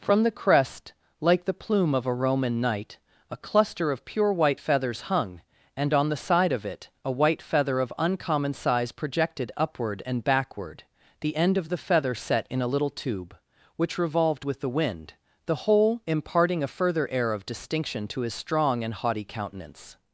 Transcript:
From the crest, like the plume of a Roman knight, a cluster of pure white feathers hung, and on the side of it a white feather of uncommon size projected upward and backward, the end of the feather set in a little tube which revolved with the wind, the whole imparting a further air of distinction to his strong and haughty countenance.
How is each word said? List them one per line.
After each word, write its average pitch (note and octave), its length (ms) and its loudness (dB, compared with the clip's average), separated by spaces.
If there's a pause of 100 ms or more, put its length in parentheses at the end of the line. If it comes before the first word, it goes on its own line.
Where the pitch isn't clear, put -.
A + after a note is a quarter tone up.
From G#3 220 4
the A3+ 80 4
crest, - 640 2 (260)
like F3 260 2
the F#3 80 0
plume F#3 400 2
of B2+ 140 0
a B2+ 60 0
Roman B2+ 460 0
knight, A2+ 380 -2 (320)
a - 80 -8
cluster F#3 540 0
of C3 120 -6
pure G#3 300 0
white D3 260 2
feathers C3 440 0 (100)
hung, G2 300 -2 (340)
and C#3 180 0
on C#3+ 140 4
the D3+ 160 -4
side F3 300 2
of G#2 120 -4
it F#2 220 -8 (160)
a C3+ 80 -2
white D3 300 0
feather C3+ 400 0
of B2 180 -4
uncommon D#3 540 -2
size B2 400 0
projected C#3+ 640 -4
upward A2+ 480 -4
and B2 180 -4
backward, G#2+ 640 -2 (340)
the D3+ 160 -4
end F3+ 220 2
of E3+ 100 -2
the E3 160 -6
feather C#3 320 2
set - 340 -2
in B2+ 120 -2
a B2 60 0
little C#3 240 0
tube F#2+ 440 -6 (400)
which E3 240 -2
revolved D#3+ 460 0
with C#3 180 -4
the C#3 80 -2
wind, A#2+ 460 -4 (320)
the D#3+ 160 -2
whole G#3+ 420 4
imparting E3+ 560 0
a C#3 60 -2
further E3 400 0
air B2 240 0
of G#2 140 -4
distinction B2 640 -4
to - 120 -6
his A#2 120 -2
strong C#3+ 500 0
and A2+ 120 -4
haughty G#2+ 280 -2
countenance. G2 720 -10 (200)